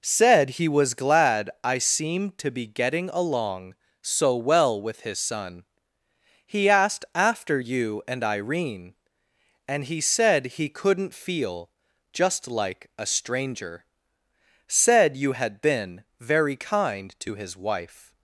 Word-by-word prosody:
Said 220 - +6
he 165 +6 -2
was 145 -5 +2
glad 135 -7 +3
I 125 +1 0
seemed 170 +10 0
to 145 - -3
be 125 -3 -8
getting 130 +11 -2
along 110 - -4 0.3
so 125 - +2
well 120 -4 +3
with 110 +1 -8
his - - -6
son. 90 -6 -5 0.8
He 205 -1 +1
asked 200 0 +4
after 185 -6 +1
you 120 -4 -4
and 125 -1 -5
Irene; 105 - -4 0.7
and 140 +1 -4
he 165 +3 -6
said 210 - +4
he 145 +4 -5
couldn't 195 +4 -1
feel 90 - -6 0.4
just 185 -2 0
like 105 -6 -6
a - - -8
stranger. 125 -9 -3 0.8
Said 225 - +6
you 140 0 -1
had 115 -6 -5
been 105 -10 -1 0.2
very 145 +3 +1
kind 115 - -3
to 110 - -8
his 100 -3 -11
wife. 95 -3 -8
130 Hz, 130 wpm, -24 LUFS, 105-165 Hz, 0.8 s, Said